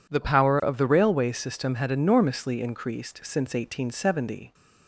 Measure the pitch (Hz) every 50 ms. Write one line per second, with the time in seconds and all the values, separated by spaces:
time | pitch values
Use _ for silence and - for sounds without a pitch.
0 | _ _ 151 143 - - 143 139 135 135 139 143 - - 135 120 139 123 143 170
1 | 208 220 185 143 123 123 120 - - 131 - - - 131 131 113 139 127 135 139
2 | 147 185 233 254 214 139 127 - - 131 123 117 120 120 117 - - 123 113 120
3 | 120 - - - - - - 151 131 - - 120 117 - - - 131 120 117 -
4 | - 196 180 151 123 110 110 95 - - _ _ _ _ _ _ _